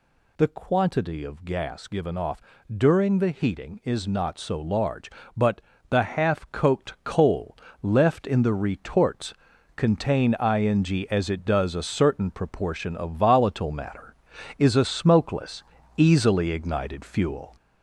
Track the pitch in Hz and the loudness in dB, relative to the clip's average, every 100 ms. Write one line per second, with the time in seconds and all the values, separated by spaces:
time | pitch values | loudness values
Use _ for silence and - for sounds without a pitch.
0 | _ _ _ - 156 - - 185 190 - | _ _ _ -2 -2 -2 -2 0 2 0
1 | 87 80 71 78 87 90 73 62 - 98 | -4 -8 -8 -12 -6 -4 -4 -10 -10 -8
2 | 85 87 80 - - _ - 107 135 180 | -6 -4 -6 -8 -14 _ -12 2 2 4
3 | 196 196 185 - 131 82 67 208 123 120 | 2 0 -2 -2 -4 -4 -12 -10 -4 -4
4 | 98 98 85 - - 85 78 104 95 57 | -2 -2 -2 -6 -8 -6 -2 -2 -2 -6
5 | - - - - 120 107 _ _ _ 127 | -16 -20 -16 0 0 0 _ _ _ -2
6 | 104 - 160 151 - - 143 131 - - | 0 -2 -2 -2 -8 0 0 0 -6 -14
7 | - - 147 78 - - - - 101 113 | -4 2 4 2 -6 -20 -20 -8 0 2
8 | 160 - - 131 117 101 101 95 - - | 2 0 -2 0 2 0 -2 -4 -2 2
9 | 151 - - - _ _ _ - 117 104 | 2 -2 -16 -16 _ _ _ -2 0 0
10 | 135 139 123 113 117 107 107 104 92 95 | 0 2 2 2 0 2 2 0 0 -2
11 | 98 101 95 95 90 101 92 85 - - | -2 -2 -2 -4 0 2 2 -4 -6 2
12 | 143 - 95 - 90 - 90 82 90 82 | 2 2 -6 -4 -10 -4 -6 -4 -8 -6
13 | 85 80 107 127 113 - 80 76 65 - | -8 0 4 4 2 -2 -6 -6 -10 -14
14 | - _ _ - - - 143 127 131 - | -20 _ _ -20 -20 0 2 4 0 0
15 | 165 170 - 85 - - _ _ _ - | 4 4 4 -10 -10 -16 _ _ _ 2
16 | 160 160 113 95 85 80 85 76 69 69 | 4 6 4 2 0 -2 -4 -4 -6 -10
17 | - - 90 - - _ _ _ | -6 -2 -2 -4 -14 _ _ _